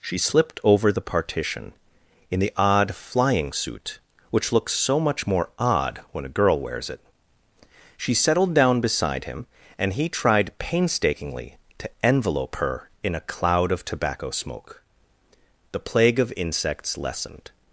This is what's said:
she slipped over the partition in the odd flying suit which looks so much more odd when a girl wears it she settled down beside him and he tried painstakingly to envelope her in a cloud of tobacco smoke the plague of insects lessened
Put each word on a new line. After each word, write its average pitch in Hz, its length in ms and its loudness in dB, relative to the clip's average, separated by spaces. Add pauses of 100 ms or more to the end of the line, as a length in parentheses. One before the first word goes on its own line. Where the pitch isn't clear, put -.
she - 160 -6
slipped - 460 0
over 104 280 6
the 101 160 -4
partition 78 640 -4 (580)
in 92 80 0
the 98 180 0
odd 101 380 4
flying 120 580 0
suit - 460 -8 (320)
which - 220 0
looks 113 200 2
so - 260 0
much 151 280 -2
more 92 220 0 (100)
odd 87 420 0 (100)
when 71 140 -6
a 67 140 -4
girl 92 200 4
wears 62 300 -8
it 65 120 -12 (960)
she - 160 -2
settled 165 420 2
down 127 240 6
beside 80 460 -2
him 69 200 -10 (320)
and 95 160 -2
he 147 140 -2
tried 107 500 0
painstakingly 73 1000 -2 (220)
to - 100 -10 (120)
envelope 101 540 0
her 65 360 -4 (120)
in 90 120 -2
a 78 60 -6
cloud 87 500 2
of 87 120 -2
tobacco 71 460 -6
smoke - 540 -10 (880)
the - 80 -4
plague 117 380 4
of 120 180 0
insects 82 600 -4
lessened - 540 -10 (220)